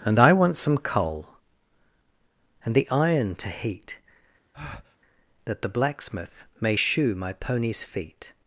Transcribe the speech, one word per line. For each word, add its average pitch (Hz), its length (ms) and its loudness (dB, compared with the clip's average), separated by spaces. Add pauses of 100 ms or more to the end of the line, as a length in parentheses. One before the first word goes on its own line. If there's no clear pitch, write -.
And 107 160 4
I 135 140 10
want 180 220 4
some 147 220 0
coal 80 520 -2 (1400)
and 113 100 -2
the 135 140 4
iron 139 460 0
to - 140 -10
heat, - 480 -8 (1500)
That 107 180 -6
the 117 60 -4
blacksmith 120 760 -4 (160)
may 110 160 2
shoe 120 400 0
my 92 180 -6
pony's 117 500 -4
feet." - 500 -12 (140)